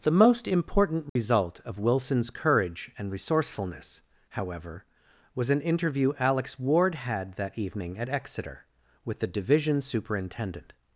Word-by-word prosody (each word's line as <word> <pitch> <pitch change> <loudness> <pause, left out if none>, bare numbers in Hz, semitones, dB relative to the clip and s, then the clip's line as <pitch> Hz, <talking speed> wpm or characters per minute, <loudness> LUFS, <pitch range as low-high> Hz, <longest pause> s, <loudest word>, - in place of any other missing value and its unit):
The 155 - +3
most 230 +6 +7
important 175 -2 +2
result 115 -9 +1
of 100 - -10
Wilson's 120 +2 +1
courage 90 - +1
and 100 -1 -6
resourcefulness, 100 - -2 0.3
however, 85 -3 -8 0.5
was 125 0 -1
an 140 +1 +3
interview 165 -5 +1
Alex 130 +1 +1
Ward 165 +7 +3
had 95 -9 -5
that 100 +1 -5
evening 95 -4 -5
at 120 +3 -5
Exeter 145 -3 -5 0.4
with - - -5
the - - 0
division 145 - +2
superintendent. 105 -6 -5
125 Hz, 130 wpm, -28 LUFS, 100-150 Hz, 0.5 s, most